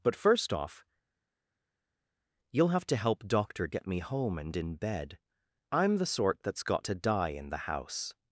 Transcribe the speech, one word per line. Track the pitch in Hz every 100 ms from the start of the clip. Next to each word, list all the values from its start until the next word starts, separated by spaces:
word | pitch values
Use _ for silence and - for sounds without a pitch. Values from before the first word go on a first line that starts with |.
But | 123
first | - 202 233 -
off, | 80 71 - _ _ _ _ _ _ _ _ _ _ _ _ _ _ _ _ _
you'll | 123 170
have | 180 -
to | 127
help | 113 110 98
doctor | 110 104 - 82
get | - -
me | 90
home | 87 135 123 82
and | 76
in | 85 82
bed. | 82 107 95 71 - _ _ _ _ _
I'm | 151 196 208
the | 180
sort | - 98 -
that's | 104 -
got | - 98
to | -
die | 92 113 104 85
in | 71 71
the | 76 -
house." | 73 62 - - - _